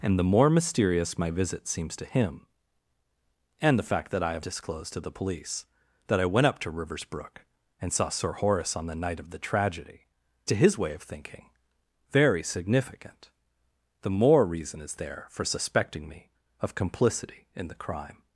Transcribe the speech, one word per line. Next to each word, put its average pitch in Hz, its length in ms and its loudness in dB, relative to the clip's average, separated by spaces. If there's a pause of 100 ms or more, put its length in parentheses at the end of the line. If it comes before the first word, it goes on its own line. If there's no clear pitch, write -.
And 95 140 4
the 90 140 4
more 123 180 8
mysterious 101 680 2
my 85 100 -2
visit 85 380 -4
seems - 300 -6
to - 80 -10
him - 420 -2 (1160)
and 151 140 6
the - 140 -2
fact 85 180 -2
that 92 140 0
I 85 100 0
have 80 120 -6
disclosed 78 540 -8
to 90 60 -6
the 78 100 -8
police - 560 -8 (400)
that 101 120 2
I 92 60 2
went 107 220 4
up - 140 0
to 85 100 -8
Riversbrook 78 760 -10 (340)
and 90 140 -4
saw 82 160 0
Sir - 240 -4
Horace 101 420 0
on 82 120 -6
the 82 80 -6
night 87 240 -4
of 78 100 -16
the - 80 -12
tragedy - 680 -4 (400)
to 110 100 0
his 170 200 4
way 82 180 -2
of 76 80 -12
thinking - 480 -16 (600)
very 131 320 4
significant - 880 -4 (720)
the 104 80 -2
more 120 340 6
reason 82 360 -4
is 73 160 -12
there 71 340 -10
for - 140 -6
suspecting - 640 -2
me 80 220 -18 (300)
of - 140 -4
complicity - 800 0
in 87 140 -8
the - 80 -14
crime." - 460 -8 (140)